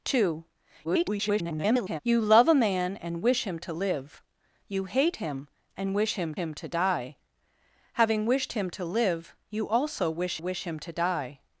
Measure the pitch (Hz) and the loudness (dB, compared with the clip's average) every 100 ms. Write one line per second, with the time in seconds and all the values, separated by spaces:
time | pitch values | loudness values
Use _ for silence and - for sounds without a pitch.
0 | - 262 190 160 - _ _ - 160 180 | 0 2 2 0 -10 _ _ -10 -2 0
1 | 349 208 208 208 170 156 196 247 196 160 | 0 -2 0 0 0 -2 2 2 0 -4
2 | 240 233 214 220 262 294 220 185 180 196 | 0 2 8 8 8 4 4 2 -2 -4
3 | 170 170 214 254 - 170 - 165 196 151 | -6 0 0 0 -2 -6 -6 -4 -2 -2
4 | 139 - _ _ _ _ _ 190 190 240 | -4 -20 _ _ _ _ _ -6 -2 2
5 | 320 - 175 139 143 _ _ - 196 196 | 2 0 -6 -6 -10 _ _ -6 -2 0
6 | 214 - 165 151 165 151 165 170 190 156 | 0 -2 -4 -4 -6 -6 -4 0 0 0
7 | 127 - _ _ _ _ _ _ _ - | -4 -14 _ _ _ _ _ _ _ 0
8 | 220 214 214 262 - 226 190 - 170 208 | 2 2 2 0 0 -4 -4 -4 -4 0
9 | 220 165 165 _ _ 214 214 226 294 - | 0 0 -6 _ _ -6 0 0 0 -2
10 | 165 160 180 - 170 180 180 160 - 165 | -2 0 -4 -4 -6 -6 -6 -6 -8 -2
11 | 175 170 127 143 _ _ | -2 0 -4 -10 _ _